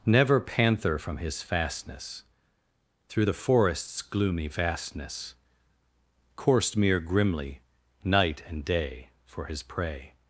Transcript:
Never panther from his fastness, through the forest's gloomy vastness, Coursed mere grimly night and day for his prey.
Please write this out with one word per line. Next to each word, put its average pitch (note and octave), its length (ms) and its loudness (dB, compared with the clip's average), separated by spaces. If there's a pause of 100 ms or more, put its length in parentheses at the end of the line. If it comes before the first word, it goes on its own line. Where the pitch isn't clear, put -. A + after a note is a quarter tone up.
Never B2+ 340 6
panther G#2+ 600 2
from D2+ 200 -6
his D#2 260 -6
fastness, - 800 -6 (840)
through G#2+ 180 2
the G2 80 2
forest's G#2 720 2
gloomy F2+ 460 -2
vastness, D#2+ 880 -6 (1000)
Coursed - 400 2
mere G2 240 4
grimly D#2+ 640 0 (420)
night F2+ 420 2
and D#2 160 -8
day D2 460 -4 (160)
for - 220 -12
his D#2 160 -8
prey. D2+ 500 -8 (180)